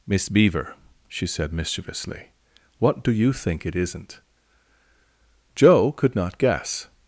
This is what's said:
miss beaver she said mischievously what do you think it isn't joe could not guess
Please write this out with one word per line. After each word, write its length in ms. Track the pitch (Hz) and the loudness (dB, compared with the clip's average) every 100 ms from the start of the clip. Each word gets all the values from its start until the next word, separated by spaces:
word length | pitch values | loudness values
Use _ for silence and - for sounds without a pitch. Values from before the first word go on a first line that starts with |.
| - | 0
miss 220 | 98 - | -2 2
beaver 460 | 101 107 80 - - - _ _ | 4 4 2 -6 -14 -20 _ _
she 200 | - 90 | -8 -6
said 260 | - 78 | -4 -4
mischievously 760 | 80 82 - - - - - - _ _ _ _ _ | -4 -6 -8 -10 -12 -12 -12 -16 _ _ _ _ _
what 240 | 123 135 | 0 0
do 80 | 123 | -2
you 220 | 110 120 | 2 0
think 320 | 131 98 80 | 0 -4 -4
it 100 | 87 | -4
isn't 460 | 90 90 82 87 - _ _ _ _ _ _ _ _ _ _ _ _ _ | -4 -6 -8 -18 -20 _ _ _ _ _ _ _ _ _ _ _ _ _
joe 360 | - 147 151 113 | 4 6 6 2
could 240 | - 131 | 0 0
not 220 | 107 87 - | 0 -4 0
guess 500 | 127 76 - - - _ | 0 0 -4 -12 -12 _